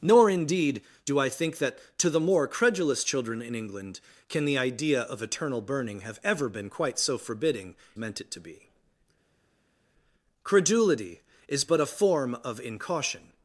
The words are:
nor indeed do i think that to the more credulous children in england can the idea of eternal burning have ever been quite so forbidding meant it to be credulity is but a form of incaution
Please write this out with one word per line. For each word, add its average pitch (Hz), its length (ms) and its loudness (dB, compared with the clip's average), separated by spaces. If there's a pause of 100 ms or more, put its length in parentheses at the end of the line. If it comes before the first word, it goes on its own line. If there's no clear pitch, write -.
nor 214 280 8
indeed 160 520 0 (240)
do 139 140 2
i 135 100 2
think 160 300 -4
that 135 180 -2 (220)
to 180 100 4
the 156 100 2
more 160 280 4
credulous 185 560 2
children 117 380 -4
in 120 120 -10
england 98 460 -8 (300)
can 151 160 -2
the 143 120 2
idea 127 440 0
of 120 200 -8
eternal 123 400 -4
burning 110 400 -6
have 110 220 -14
ever 147 260 0
been 101 200 -8
quite 143 280 -4
so 127 200 0
forbidding 107 580 -4 (220)
meant 107 240 -10
it - 100 -16
to - 80 -12
be 80 300 -20 (1700)
credulity 180 760 2 (260)
is 139 160 -2
but 160 160 2
a 147 60 2
form 143 480 0 (100)
of 120 160 -6
incaution 123 720 -6 (140)